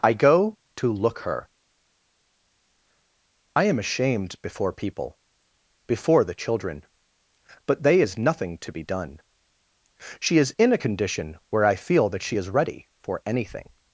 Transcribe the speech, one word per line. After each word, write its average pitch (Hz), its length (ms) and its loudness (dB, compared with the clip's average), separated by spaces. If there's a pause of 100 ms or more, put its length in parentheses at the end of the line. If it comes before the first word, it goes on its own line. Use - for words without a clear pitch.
I 113 100 4
go 170 440 4 (200)
to 123 140 0
look 107 280 0
her. 73 280 -6 (2000)
I 165 100 4
am 190 120 2
ashamed 107 640 -2
before - 320 -4
people, - 440 -8 (680)
before 131 380 2
the 90 100 -4
children, 98 520 -6 (840)
but - 160 0
they 165 180 6
is 117 180 0
nothing 110 420 -2
to - 120 -14
be 80 100 -10
done. 80 380 -8 (1000)
She 170 180 2
is 135 200 2
in 240 140 4
a 226 60 2
condition 95 640 -4 (100)
where 107 160 2
I 104 100 4
feel 123 360 2
that 95 100 -6
she - 160 -4
is 95 140 -2
ready 131 400 -4 (140)
for 92 220 -8
anything. 110 440 -6 (240)